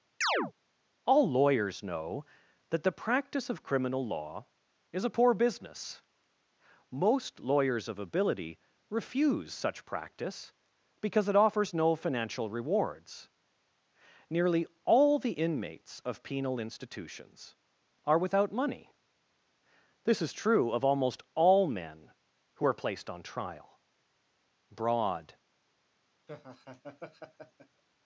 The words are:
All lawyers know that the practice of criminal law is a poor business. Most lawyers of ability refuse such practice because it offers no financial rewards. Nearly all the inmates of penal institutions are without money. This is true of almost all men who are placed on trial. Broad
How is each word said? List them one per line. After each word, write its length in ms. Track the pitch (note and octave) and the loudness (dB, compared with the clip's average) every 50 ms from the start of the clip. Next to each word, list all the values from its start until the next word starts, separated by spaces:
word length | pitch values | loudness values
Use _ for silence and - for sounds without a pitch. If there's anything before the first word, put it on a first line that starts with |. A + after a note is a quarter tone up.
| _ _ _ _ - - - F#3 - - _ _ _ _ _ _ _ _ _ _ _ | _ _ _ _ -2 0 0 0 0 -2 _ _ _ _ _ _ _ _ _ _ _
All 240 | A3+ C4 D4+ C4+ E3+ | 4 6 6 6 6
lawyers 540 | B2 B2+ C#3+ C#3+ C#3+ A#2 G#2 G2 F2+ - | 4 4 6 6 4 2 0 -2 -4 -8
know 420 | - F#2+ F2 D#2+ D#2+ E2 F#2+ C#3 D3+ _ - _ _ _ _ _ _ _ | -6 -6 -4 -4 -4 -6 -6 -8 -10 _ -20 _ _ _ _ _ _ _
that 140 | - D#3+ - | -4 0 0
the 80 | F#3+ | -2
practice 580 | E3 - - G#3+ A#3+ C4+ C#4 _ - C#4+ - - | -2 -2 -4 -2 -2 -2 -2 _ -8 -6 -4 -4
of 140 | G3 D#3+ _ | -8 -8 _
criminal 420 | - C#3+ C3+ C3 B2+ C3 C3 C3 | -2 0 0 0 0 -2 -2 -2
law 400 | A2 F2+ D#2 D2+ D2+ D#2+ G2 B2+ _ _ _ _ _ _ _ _ _ | -2 -4 -4 -4 -8 -10 -12 -14 _ _ _ _ _ _ _ _ _
is 120 | - F#3 G3+ | -8 -4 -4
a 60 | A#3 | -2
poor 240 | - - A#3+ B3 A#3 | 2 4 4 4 4
business. 680 | F3 A#3 A#3+ G3 - F#2+ E2 D#2+ - - - - - _ _ _ _ _ _ _ _ _ _ _ _ _ _ - _ _ _ | 4 2 0 0 -4 -14 -16 -14 -14 -14 -14 -14 -16 _ _ _ _ _ _ _ _ _ _ _ _ _ _ -20 _ _ _
Most 500 | C3 C3+ F3 G#3 C4 C4 - - _ - | -4 0 2 2 2 2 -2 -8 _ -10
lawyers 480 | - B2+ C#3+ C#3+ C#3 C3+ B2 A2+ F#2+ A#2+ | -2 0 2 2 2 2 0 -2 -4 -6
of 100 | G2+ F#2+ | -8 -8
ability 600 | G2+ F2 - F3 G3+ F#3+ B2+ G2 E2+ D#2+ D#2+ _ _ _ _ _ _ _ | -8 -4 -2 0 0 0 -2 -2 -6 -10 -10 _ _ _ _ _ _ _
refuse 640 | G#3 A3+ - - - C4 D4+ D4+ G3+ G#2+ D#2+ D#2 | -6 -6 -6 -4 -2 0 0 0 0 -2 -4 -8
such 320 | - - - A2 - - - | -10 -4 -4 -4 -6 -6 -12
practice 680 | - - E2+ D#2 E2 _ - A#2+ F3+ - - - - _ _ _ _ _ _ _ _ _ _ | -8 -8 -8 -8 -10 _ -8 -8 -8 -8 -10 -18 -20 _ _ _ _ _ _ _ _ _ _
because 280 | - G#3+ - G#3+ G3 G3+ | -6 0 0 0 0 4
it 80 | G3 | 4
offers 380 | G3+ G#3+ G#3+ - G#3+ G#3 - - | 6 6 6 4 0 -2 0 0
no 220 | D#3+ D#3+ E3 D#3+ | 2 2 2 2
financial 540 | D3+ - F3 C3+ A#2+ A2+ A2 - - A#2 G#2 | 0 -2 -2 -2 -2 -2 -4 -4 -6 -6 -4
rewards. 800 | G#2 A#2 A#2 C#3+ F#3 G#3+ D3+ F2 D2 D#2+ E2+ - - - - _ _ _ _ _ _ _ _ _ _ _ _ _ _ _ _ - - - _ _ | -4 -6 -2 0 0 0 0 -2 -4 -10 _ -20 -20 -20 -20 _ _ _ _ _ _ _ _ _ _ _ _ _ _ _ _ -20 -20 -20 _ _
Nearly 360 | D#3+ E3+ F3 F3+ E3+ E3 E3 - _ _ _ | -2 2 2 4 2 2 0 -2 _ _ _
all 340 | - G#3+ B3+ D4 D4 D4 C4+ | 4 6 6 6 6 4 2
the 140 | - B3 | 0 -2
inmates 680 | - - D#3+ E3+ D#3+ B2+ F#2+ D#2+ E2 - _ - - - | -2 0 0 0 0 -2 -4 -6 -8 -12 _ -20 -20 -8
of 220 | _ B2 A#2+ - | _ -8 -8 -8
penal 380 | - - C#3 C3+ C3+ C3 C3 B2 | -8 -6 -6 -4 -2 -2 -2 -4
institutions 960 | A2 A2+ - - - - - G#2+ E2+ D2+ - - - G1+ _ - - - _ _ _ _ _ _ _ _ _ _ _ | -4 -6 -8 -12 -14 -12 -10 -10 -10 -10 -12 -16 -16 -18 _ -20 -20 -20 _ _ _ _ _ _ _ _ _ _ _
are 140 | D3 D3+ E3 | 2 2 2
without 340 | F3+ F3+ - G3 G#3 - | 2 2 2 2 2 2
money. 400 | - A3+ C#4 C#4 G#2 D#2 - - _ _ _ _ _ _ _ _ _ _ _ _ _ _ _ _ _ _ _ _ _ _ _ | 0 -4 -4 -4 -4 -8 -14 -20 _ _ _ _ _ _ _ _ _ _ _ _ _ _ _ _ _ _ _ _ _ _ _
This 180 | A3+ A#3 - | 2 2 2
is 100 | E3+ C#3+ | 0 -4
true 380 | - - - G#3 A#3 F#3 B2 A#2 | -4 -2 0 4 4 4 4 2
of 140 | G#2+ A#2+ B2 | 2 2 2
almost 380 | C3+ C#3 C#3 C3 B2+ A2+ - - _ _ | 2 4 4 2 0 0 -4 -16 _ _
all 320 | D#3+ E3 F3+ F#3+ G3 G3 | 4 6 6 6 6 4
men 460 | D#3+ A#2 F#2 E2+ D#2 D2+ D#2 D2+ - _ _ _ _ _ _ _ _ _ | 2 -2 -4 -6 -10 -14 -18 -20 -20 _ _ _ _ _ _ _ _ _
who 120 | - - | 0 0
are 80 | C#3 A#2+ | 0 0
placed 360 | - - A#2 G2 - - - | 0 -4 -6 -6 -6 -10 -12
on 140 | F2+ F2 F2 | -12 -12 -12
trial. 560 | - - B2 G#2+ F#2 E2 D2 - - _ _ _ _ _ _ _ _ _ _ _ _ _ _ _ _ _ _ _ _ | -10 -8 -8 -8 -8 -8 -12 -18 -20 _ _ _ _ _ _ _ _ _ _ _ _ _ _ _ _ _ _ _ _
Broad 640 | G2+ G#2+ A2+ A#2 A#2+ A#2 A2 G2 F2+ E2 D#2+ - - _ _ _ _ _ _ _ _ _ _ _ _ _ _ _ _ _ _ - D3+ - _ C3+ B2+ _ _ C#3 B2+ - _ C#3+ C#3 _ - C#3 _ _ D#3 - _ _ D#3 _ _ _ D#3 _ _ _ _ _ _ _ _ | -8 -4 0 0 2 2 2 0 -2 -4 -8 -16 -20 _ _ _ _ _ _ _ _ _ _ _ _ _ _ _ _ _ _ -18 -18 -18 _ -20 -20 _ _ -20 -20 -18 _ -20 -16 _ -18 -18 _ _ -20 -20 _ _ -20 _ _ _ -20 _ _ _ _ _ _ _ _